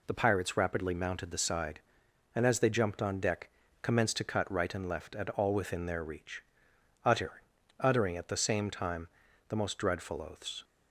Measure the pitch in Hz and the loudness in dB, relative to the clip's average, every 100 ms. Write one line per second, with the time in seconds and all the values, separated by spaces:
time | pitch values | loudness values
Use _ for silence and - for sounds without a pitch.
0 | - - 120 98 92 - 92 104 92 87 | -8 2 4 4 2 0 2 0 -2 -2
1 | 90 92 90 85 - 85 78 76 _ _ | -2 -2 -6 -2 0 0 -2 -8 _ _
2 | _ _ _ 117 123 120 113 110 107 - | _ _ _ 2 4 6 4 4 2 2
3 | 104 98 95 82 - _ _ _ - 117 | -2 0 0 0 -8 _ _ _ 2 4
4 | 110 - - 104 85 95 87 98 92 82 | 2 0 -2 -2 0 0 0 -2 -4 -4
5 | - 107 95 - 101 101 92 87 87 85 | -6 -8 -4 0 2 0 -2 -4 -4 -4
6 | 80 78 - - _ _ _ _ _ _ | -6 -10 -12 -16 _ _ _ _ _ _
7 | 123 117 90 - _ _ _ - 131 127 | 2 2 0 -10 _ _ _ 0 2 4
8 | 98 87 - 95 - 107 101 - 90 85 | 2 -2 -4 -2 0 0 -2 -2 -4 -4
9 | 85 _ _ _ _ 110 101 - 101 90 | -8 _ _ _ _ -2 -2 0 0 -2
10 | - 78 80 85 - - - _ _ | -4 -8 -8 -12 -12 -12 -16 _ _